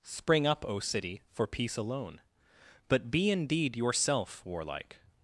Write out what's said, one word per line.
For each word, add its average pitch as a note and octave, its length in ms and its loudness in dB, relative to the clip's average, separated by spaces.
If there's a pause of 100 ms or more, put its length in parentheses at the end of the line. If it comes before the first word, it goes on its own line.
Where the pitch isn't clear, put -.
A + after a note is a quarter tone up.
Spring D3+ 440 2
up D3 180 2
O G2+ 140 -2
city F#2+ 420 -4 (100)
for A2 160 0
peace - 300 -4
alone, A2+ 440 -6 (640)
but A#2+ 240 2
be F#3 180 4
indeed D#3 460 0
yourself, A#2+ 720 0
warlike! D#2+ 520 -8 (260)